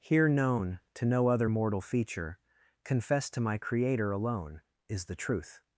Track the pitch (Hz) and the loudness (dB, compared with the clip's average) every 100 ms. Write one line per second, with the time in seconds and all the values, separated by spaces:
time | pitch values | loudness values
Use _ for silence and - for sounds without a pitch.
0 | - 160 156 143 131 120 92 90 _ - | 2 4 6 4 4 2 -2 -6 _ -2
1 | 120 123 123 120 113 110 110 101 - 123 | 2 4 4 4 2 2 0 -2 -2 -2
2 | 110 - 80 85 _ _ _ _ - 127 | -2 -6 -8 -10 _ _ _ _ -2 -2
3 | - 143 - - 110 107 - 117 127 127 | 0 -2 -2 -4 -2 -2 -2 0 0 0
4 | 104 101 113 113 76 78 _ _ _ 101 | 0 -2 -2 -4 -8 -14 _ _ _ -8
5 | 87 92 - 104 - - _ | -8 -8 -4 -4 -4 -20 _